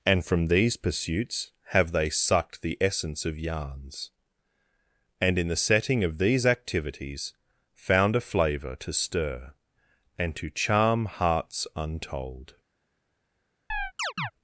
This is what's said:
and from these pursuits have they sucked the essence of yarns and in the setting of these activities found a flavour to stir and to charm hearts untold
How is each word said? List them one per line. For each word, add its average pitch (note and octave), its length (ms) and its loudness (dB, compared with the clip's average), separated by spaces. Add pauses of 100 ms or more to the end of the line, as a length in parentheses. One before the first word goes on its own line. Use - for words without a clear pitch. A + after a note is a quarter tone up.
and F#2+ 200 4
from E2+ 220 2
these G2 300 4
pursuits - 720 -4 (180)
have F2 220 4
they D#2+ 180 2
sucked - 520 0
the - 180 -4
essence E2 460 -2
of D#2 120 -2
yarns C#2+ 720 -8 (1080)
and F#2 160 4
in E2+ 120 0
the E2+ 80 0
setting A2+ 480 2
of D#2+ 120 -2
these A#2 280 2
activities D2 880 -2 (400)
found G2 420 2
a A#2+ 60 2
flavour C#2+ 560 0
to - 160 -8
stir C2+ 600 -4 (640)
and E2+ 160 -2
to - 160 -8
charm A2 540 2
hearts F2 720 -2
untold C#2+ 800 -8 (1900)